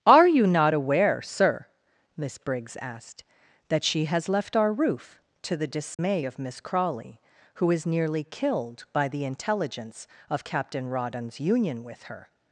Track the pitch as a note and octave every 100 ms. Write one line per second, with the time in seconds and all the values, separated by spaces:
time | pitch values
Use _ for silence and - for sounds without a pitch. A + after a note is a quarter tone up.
0 | - C#4+ F4 D4+ G3 F3 D3+ D3+ C3+ D3
1 | G3 B2 - - F#3 B2 - _ _ _
2 | _ - C#3+ - - B2+ A2+ - B2+ A2+
3 | - - _ _ _ _ _ D#3 - D#3+
4 | D#3 E3+ E3 G3 - A3+ G#3+ G#3+ D4+ B2+
5 | - - _ _ - E3 D3+ D3+ D3 -
6 | F3 F#3+ C3 - C3 - - F#3 F3+ A#2+
7 | B2+ A2+ _ _ _ - F3 E3+ E3 E3
8 | D#3+ D#3 D3+ - C#4+ F#3+ A#2+ A#2+ - D3
9 | C#3 C#3+ C#3 C3 - G#3+ D3 A#2+ A2+ -
10 | - - - D3 - D3+ C3+ C#3 B2+ B2+
11 | B2 A#2+ A#2 - D3+ B3 G3 A#2 A#2+ A2
12 | - G2+ G2+ _ _